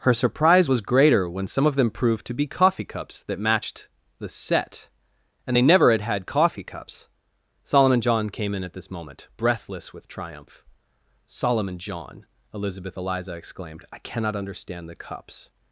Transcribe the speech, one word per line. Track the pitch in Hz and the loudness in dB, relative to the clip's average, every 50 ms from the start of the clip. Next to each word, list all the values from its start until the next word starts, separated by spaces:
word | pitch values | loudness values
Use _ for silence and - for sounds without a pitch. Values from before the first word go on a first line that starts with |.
Her | - 131 120 | 4 4 4
surprise | - - 113 - - 151 160 180 185 180 | 4 2 0 0 2 4 6 6 6 6
was | 139 131 120 | 4 2 0
greater | 98 - 120 131 143 156 127 104 92 85 | 2 2 4 6 6 6 6 4 2 0
when | 87 95 95 90 | -2 -4 -4 -2
some | - 135 143 | 0 2 2
of | 151 139 | 2 4
them | 135 127 113 | 4 2 2
proved | - - 127 117 113 107 - - | 2 2 2 2 2 0 -2 -8
to | 127 | -4
be | 123 147 | -4 -4
coffee | 139 - - 185 190 - - 104 | -4 2 2 2 2 2 0 -10
cups | - - 90 78 - - - - | -8 -8 -10 -10 -10 -12 -14 -8
that | - 98 87 | -8 -6 -2
matched | 104 110 113 107 - - - - - _ _ _ _ _ _ _ | 2 2 2 2 0 -6 -12 -14 -20 _ _ _ _ _ _ _
the | 107 92 | -10 -6
set! | - - - - 170 143 - - - - - _ _ _ _ _ _ _ _ _ _ _ _ | -4 -4 -2 0 0 0 0 -4 -14 -20 -20 _ _ _ _ _ _ _ _ _ _ _ _
And | - 127 | 0 2
they | 123 | 4
never | 123 143 175 185 156 123 | 6 6 6 8 8 6
had | 113 110 | 4 4
had | 104 113 107 101 92 | 0 -2 -4 -4 -6
coffee | - - 143 165 170 - - 90 | -2 0 2 2 2 0 -4 -12
cups. | - - 85 - - - - - _ _ _ _ _ _ _ _ _ _ _ _ | -12 -12 -14 -12 -14 -16 -16 -18 _ _ _ _ _ _ _ _ _ _ _ _
Solomon | - - 139 135 131 127 120 | 2 4 6 6 6 4 4
John | 110 120 117 110 107 | 2 2 0 0 -2
came | 101 - - 104 101 101 | -4 -4 -4 -4 -4 -2
in | 98 | -4
at | 92 90 - | -6 -8 -8
this | 92 - - | -12 -10 -8
moment, | 92 87 82 71 67 - - _ _ | -10 -10 -10 -12 -16 -18 -20 _ _
breathless | - 113 117 117 113 - - 98 87 - - - | -2 0 0 0 0 -6 -10 -10 -10 -10 -12 -16
with | 85 - | -16 -18
triumph. | _ - - 90 82 78 76 69 - - - _ - - _ _ _ _ _ _ _ _ _ _ | _ -10 -10 -8 -8 -10 -12 -14 -18 -20 -20 _ -20 -20 _ _ _ _ _ _ _ _ _ _
"Solomon | - - - - 123 123 113 104 95 90 | -12 -6 -2 0 0 2 0 0 -2 -6
John!" | 87 - 104 92 85 73 - - - - _ _ _ _ _ - | -8 -8 -8 -8 -8 -10 -12 -16 -18 -20 _ _ _ _ _ -8
Elizabeth | 104 101 101 92 95 90 92 - | -4 -4 -4 -4 -6 -10 -8 -8
Eliza | 95 92 95 92 92 90 92 87 | -6 -4 -4 -4 -4 -6 -8 -10
exclaimed; | 85 - - - - 87 82 78 - - _ | -10 -10 -12 -10 -10 -10 -10 -12 -14 -16 _
"I | - - | -20 -16
cannot | _ - - 117 110 110 101 | _ -8 -4 -2 -2 -2 -2
understand | 101 98 98 95 - - - 90 87 85 80 | -2 -4 -6 -8 -10 -10 -10 -10 -10 -10 -12
the | 87 | -12
cups!" | _ - - 87 - _ - - - - _ _ _ _ _ | _ -12 -12 -12 -12 _ -16 -18 -18 -20 _ _ _ _ _